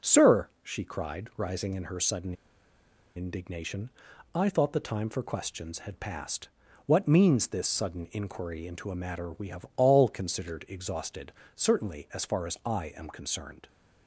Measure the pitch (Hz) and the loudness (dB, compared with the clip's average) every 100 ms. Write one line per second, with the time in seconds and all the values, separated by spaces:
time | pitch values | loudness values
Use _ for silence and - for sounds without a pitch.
0 | - 294 285 110 - _ - - 90 - | 6 8 10 8 2 _ -10 -8 -6 -6
1 | 78 80 113 - 92 95 98 95 85 90 | -6 -6 -10 -6 -4 -2 -2 -4 -6 -2
2 | - 95 92 87 _ _ _ _ _ _ | -2 -2 -6 -8 _ _ _ _ _ _
3 | _ 87 90 90 90 85 82 98 117 _ | _ -8 -6 -6 -6 -8 -6 -8 -10 _
4 | - - - 165 202 - 143 - - 107 | -20 -20 -6 0 2 2 2 0 -2 -4
5 | 110 127 - 98 - - 82 82 - - | -2 -4 -4 -6 -6 -10 -10 -10 -12 -10
6 | - 80 64 - - _ _ - - 165 | -8 -8 -8 -10 -12 _ _ -14 2 2
7 | - 160 196 123 - 95 - - 98 87 | 6 6 8 4 0 -4 -4 -2 -4 -4
8 | 82 104 101 - 87 82 85 87 101 90 | -8 -6 -6 -6 -8 -8 -10 -8 -8 -6
9 | 90 87 87 82 101 92 - - 131 139 | -6 -6 -8 -8 -10 -10 -8 4 8 8
10 | 123 - 92 - 82 80 - 95 90 82 | 6 2 -6 -6 -6 -10 -10 -10 -6 -6
11 | - 78 69 - - - - 226 104 76 | -6 -12 -14 -18 -20 -2 2 2 0 -8
12 | - - - 98 85 - 117 107 80 73 | -10 -10 -4 -4 -4 -6 -4 -4 -4 -10
13 | 78 - 71 - 80 73 - _ _ _ | -14 -10 -8 -8 -10 -18 -20 _ _ _